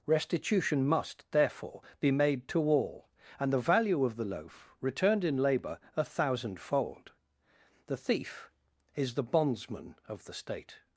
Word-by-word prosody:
Restitution 155 -1 +2
must, 160 +3 0
therefore, - - +1 0.2
be 140 - +4
made 140 -2 +2
to 165 - +2
all, 150 -2 +1 0.3
and 135 -1 0
the 125 -2 +1
value 180 -6 +4
of 120 -3 -2
the 115 0 -4
loaf 85 -5 -10
returned 185 - +2
in 145 -5 +1
labour 135 -1 +1 0.2
a 155 - +2
thousandfold. 120 - -2 0.8
The - - -3
thief - - -3 0.4
is 130 -4 -2
the 140 - 0
bondsman 135 -3 -1
of - - -11
the - - -13
State. - - -9
140 Hz, 140 wpm, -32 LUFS, 125-155 Hz, 0.8 s, be